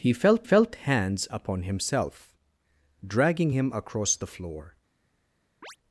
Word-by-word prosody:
He 125 - +5
felt 215 - +3
felt 225 0 +4
hands 100 -9 -1
upon 95 -1 -6
himself, 95 0 -4 0.7
dragging 145 - +1
him 130 -1 -1
across 105 -1 -1
the - - -9
floor. 80 -1 -14
115 Hz, 110 wpm, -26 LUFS, -, 0.7 s, He